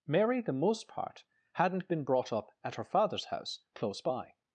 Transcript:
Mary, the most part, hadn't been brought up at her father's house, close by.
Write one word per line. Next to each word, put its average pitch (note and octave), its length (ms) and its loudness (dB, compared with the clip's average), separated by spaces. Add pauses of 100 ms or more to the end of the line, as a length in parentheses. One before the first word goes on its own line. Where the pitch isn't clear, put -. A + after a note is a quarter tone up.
Mary, A3 360 2
the E3 120 -2
most F3+ 340 0
part, - 360 -10 (300)
hadn't F#3 340 0
been D#3+ 160 0
brought B2+ 280 2
up G#2+ 180 -2 (140)
at B2+ 120 -8
her A2+ 80 -6
father's F3 420 0
house, - 340 -8 (140)
close - 280 -4
by. B2 320 -4 (240)